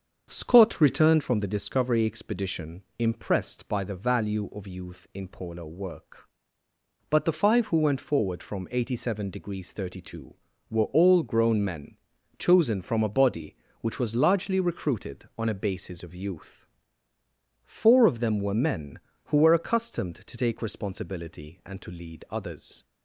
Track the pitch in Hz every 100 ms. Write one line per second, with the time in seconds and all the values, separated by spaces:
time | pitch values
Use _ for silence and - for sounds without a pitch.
0 | _ _ _ - - 240 214 - 147 -
1 | 160 160 - 110 98 101 - 135 123 117
2 | 110 - - 95 95 - 80 87 _ -
3 | 117 113 - 156 - - - 101 98 95
4 | 117 123 107 107 104 104 98 92 90 90
5 | - 98 95 - 90 85 80 87 95 73
6 | _ - _ _ _ _ _ _ _ _
7 | _ 156 160 - 208 240 226 160 151 139
8 | - 143 98 87 - 98 92 127 120 123
9 | 123 104 101 92 104 95 92 - 92 92
10 | - 82 64 - _ _ _ 110 107 156
11 | 180 185 127 113 113 107 101 80 71 _
12 | _ _ _ _ - 180 131 98 - 113
13 | 107 107 135 - 78 _ _ _ 113 -
14 | 117 117 151 190 - 190 175 165 - 120
15 | 78 69 - - 113 101 107 92 - 87
16 | 85 87 98 85 - - _ _ _ _
17 | _ _ _ _ _ _ _ - 220 254
18 | 220 117 113 107 98 107 151 92 73 71
19 | _ _ - 147 160 165 - 226 - -
20 | 92 85 - - 120 113 110 - 101 -
21 | 90 90 82 - 76 82 - 98 - 87
22 | 82 80 - 110 95 78 - - _ _